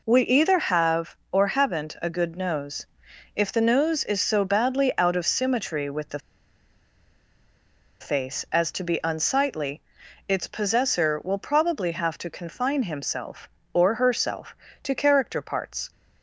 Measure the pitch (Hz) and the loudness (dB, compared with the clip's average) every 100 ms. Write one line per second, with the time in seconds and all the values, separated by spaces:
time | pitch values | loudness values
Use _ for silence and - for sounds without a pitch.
0 | - 254 233 262 311 370 - 175 165 165 | 4 4 6 4 4 2 2 2 4 2
1 | 170 - _ 196 196 262 277 170 151 - | -2 -14 _ 2 2 2 0 0 -6 -6
2 | 170 170 170 170 185 151 143 - - _ | -4 -2 -2 -2 -2 -2 -4 -12 -14 _
3 | - - - - 202 226 226 254 320 311 | -20 -20 -10 -4 0 2 4 4 2 0
4 | - 202 - 214 190 202 247 254 269 - | -2 -2 0 0 2 2 2 2 0 2
5 | 180 175 170 - 254 247 - 151 143 143 | 2 2 -2 -2 0 -2 -2 -4 -4 -6
6 | 151 147 _ _ _ _ _ _ _ _ | -6 -10 _ _ _ _ _ _ _ _
7 | _ _ _ _ _ _ _ _ _ _ | _ _ _ _ _ _ _ _ _ _
8 | - 143 131 - - 170 165 - 175 170 | -4 -2 -2 -8 -2 0 0 -4 -2 -2
9 | 165 160 - 269 285 160 139 147 _ _ | -2 -2 0 0 0 -2 -6 -6 _ _
10 | - - - 190 - - 202 233 262 - | -20 -20 -4 -4 -4 -6 0 0 0 0
11 | 156 151 - 196 - 294 339 302 175 160 | 0 0 -2 -4 2 2 2 0 -2 -2
12 | 165 - 175 - 170 - 254 294 190 143 | -4 -4 -10 -8 -12 -4 -2 0 -2 -4
13 | - 131 117 - - _ _ 175 180 226 | -6 -6 -8 -14 -20 _ _ 4 4 4
14 | 254 233 - - - - - - - 262 | 2 2 -2 -4 -10 -20 -20 -10 -4 2
15 | 285 285 - 151 - 131 - - - _ | 4 4 2 -6 -4 -6 -4 -10 -12 _
16 | _ _ | _ _